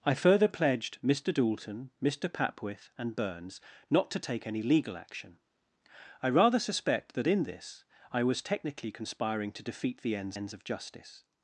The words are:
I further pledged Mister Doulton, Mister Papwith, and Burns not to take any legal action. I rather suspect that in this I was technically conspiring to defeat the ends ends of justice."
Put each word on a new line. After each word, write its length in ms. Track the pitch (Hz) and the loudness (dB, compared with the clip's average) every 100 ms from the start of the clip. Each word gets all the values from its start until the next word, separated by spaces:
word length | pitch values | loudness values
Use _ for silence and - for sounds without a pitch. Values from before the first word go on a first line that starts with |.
I 120 | - | 0
further 320 | 131 185 196 208 | 4 6 6 4
pledged 500 | - 156 123 - - | 4 2 2 -4 -2
Mister 280 | 123 143 - | 0 2 2
Doulton, 600 | 151 113 107 - 104 131 _ | 2 2 0 -6 -10 -10 _
Mister 300 | 139 - 175 | -2 0 -6
Papwith, 580 | - 135 - 104 101 - - | -2 -2 -2 -10 -10 -16 -8
and 180 | 117 110 | -6 -2
Burns 440 | 101 85 90 - - - _ | -4 -4 -12 -14 -20 -20 _
not 200 | 156 - | 0 2
to 80 | 180 | -6
take 280 | - 117 117 | -6 -6 -4
any 140 | 110 | -4
legal 340 | 113 117 - 87 | 4 2 2 -10
action. 420 | - - 92 90 _ _ _ _ _ - - - | -12 -16 -16 -20 _ _ _ _ _ -20 -20 -4
I 80 | 131 | 2
rather 300 | 131 226 233 | 6 6 4
suspect 560 | - - - 120 - - | -2 -2 0 -2 -2 -2
that 120 | 139 | 2
in 160 | 202 | 2
this 400 | 123 82 - - _ _ - | 0 -6 -14 -18 _ _ -6
I 140 | 120 | 0
was 180 | 123 123 | 0 0
technically 500 | - 202 156 - 110 | -2 -4 -4 -8 -14
conspiring 600 | - 110 - 110 110 104 | -10 -10 -4 -2 -2 -4
to 100 | - | -6
defeat 380 | 113 - 127 123 | -10 -4 -4 -2
the 160 | 117 104 | -4 -4
ends 220 | 98 | -4
ends 220 | 101 101 | -6 -8
of 100 | 98 | -10
justice." 640 | - 104 - - - - _ _ | -8 -8 -8 -16 -20 -20 _ _